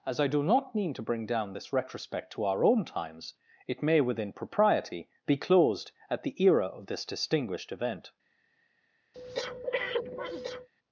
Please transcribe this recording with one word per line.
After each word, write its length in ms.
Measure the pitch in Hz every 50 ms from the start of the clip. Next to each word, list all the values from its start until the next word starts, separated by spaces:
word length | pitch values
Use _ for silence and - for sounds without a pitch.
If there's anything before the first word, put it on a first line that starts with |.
| _
As 160 | 135 123 -
I 60 | 147
do 160 | 139 143 147
not 320 | 143 160 220 269 262 - -
mean 220 | 214 202 165 135
to 80 | - 110
bring 240 | - 120 113 110
down 260 | 107 120 113 107 101
this 220 | 95 98 - - -
retrospect 580 | 131 127 - - 117 - - - 92 - _
to 140 | - - 107
our 180 | 98 95 101 127
own 220 | 190 254 226 180
times, 480 | - - - 82 80 80 80 - - - _ _ _ _ _ -
it 160 | - 123 - -
may 160 | 151 165 156
within 320 | 131 123 117 110 107 101
propriety 760 | - - 113 - - - 214 214 165 101 - - - 87 - _ _ _ _
be 80 | - -
closed 560 | 143 - - 185 185 160 123 104 90 - - _ _ - _
at 140 | 127 - -
the 180 | 143 - -
era 260 | 185 196 160 117 95
of 200 | 87 - - 101
this 180 | - 104 - -
distinguished 680 | - 98 - - - 160 151 131 101 92 85 - - 98
event. 400 | 87 120 123 104 87 - - _ _ _ _ _ _ _ _ _ _ _ _ _ _ _ _ _ _ _ _ _ - - - - - - - - - - - 494 539 494 494 494 480 - - - - - 508 - - 494 494 494 494 - _ _ _ _ _